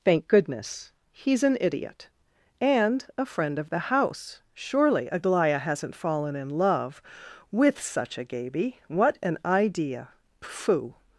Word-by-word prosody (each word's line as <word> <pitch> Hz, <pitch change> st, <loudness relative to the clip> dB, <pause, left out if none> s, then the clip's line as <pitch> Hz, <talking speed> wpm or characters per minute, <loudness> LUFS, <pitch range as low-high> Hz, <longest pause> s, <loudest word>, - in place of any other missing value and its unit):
Thank 160 Hz, -5 st, +4 dB
goodness, 205 Hz, -2 st, +2 dB, 0.2 s
he's 270 Hz, -2 st, 0 dB
an 270 Hz, -2 st, +4 dB
idiot, -, -, -3 dB, 0.5 s
and 250 Hz, -1 st, +3 dB
a 265 Hz, -, 0 dB
friend 155 Hz, -, -3 dB
of 150 Hz, 0 st, -7 dB
the 170 Hz, +7 st, -4 dB
house! 275 Hz, +1 st, 0 dB
Surely 290 Hz, +2 st, +2 dB
Aglaya 180 Hz, -5 st, +2 dB
hasn't 150 Hz, 0 st, -4 dB
fallen 150 Hz, -4 st, -3 dB
in 135 Hz, -1 st, -7 dB
love 160 Hz, -3 st, 0 dB, 0.5 s
with 275 Hz, +5 st, +4 dB
such 125 Hz, -, -4 dB
a 125 Hz, -, -6 dB
gaby! 130 Hz, -, -5 dB
What 215 Hz, -, +3 dB
an 170 Hz, -4 st, -2 dB
idea! 180 Hz, -, 0 dB, 0.3 s
Pfu! -, -, -2 dB
180 Hz, 135 wpm, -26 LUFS, 150-245 Hz, 0.5 s, Thank